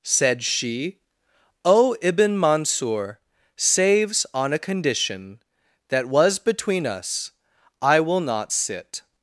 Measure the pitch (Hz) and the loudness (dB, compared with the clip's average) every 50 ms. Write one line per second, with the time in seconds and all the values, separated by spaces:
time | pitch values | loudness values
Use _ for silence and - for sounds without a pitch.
0 | _ - - - 139 127 123 120 117 - - - 131 120 117 123 143 180 - _ | _ -2 0 2 2 2 2 0 -4 -4 -4 -4 -4 -4 -6 -6 -6 -8 -10 _
1 | _ _ _ _ _ _ _ _ _ _ _ _ _ 175 196 220 247 262 233 - | _ _ _ _ _ _ _ _ _ _ _ _ _ 6 6 6 6 4 0 0
2 | - 180 180 175 214 208 208 196 175 151 151 156 151 - - - 135 117 110 107 | -2 0 2 2 2 2 2 2 2 2 2 2 0 -2 -4 -2 -2 -4 -4 -4
3 | 101 98 104 _ _ _ _ _ _ _ _ - - - - - 185 196 202 214 | -6 -8 -12 _ _ _ _ _ _ _ _ -4 0 0 2 2 4 4 4 2
4 | 214 208 220 - - - - 131 135 139 147 160 - - 190 190 165 143 120 - | 2 0 -2 -4 -4 -2 -4 -4 -2 -2 -2 -4 -4 -4 -6 -2 0 0 0 0
5 | - - 101 95 95 98 101 _ _ _ _ _ _ _ _ _ _ _ 131 131 | -2 -4 -6 -10 -14 -18 -20 _ _ _ _ _ _ _ _ _ _ _ -2 -2
6 | 123 127 131 143 160 196 190 - _ 226 226 - - 214 190 185 156 120 98 92 | -2 2 4 4 4 4 2 0 _ -2 -2 -2 -4 -4 -4 -2 -2 -4 -6 -6
7 | - - - - - - _ _ _ _ _ _ _ _ _ _ - 139 151 160 | -8 -8 -8 -8 -8 -10 _ _ _ _ _ _ _ _ _ _ 2 4 4 4
8 | 160 160 180 185 170 131 113 107 104 - - - - - 104 87 - _ - - | 2 2 -2 -2 -2 -2 -4 -4 -4 -4 -4 -4 -4 -4 -8 -10 -10 _ -16 -16
9 | _ _ _ _ | _ _ _ _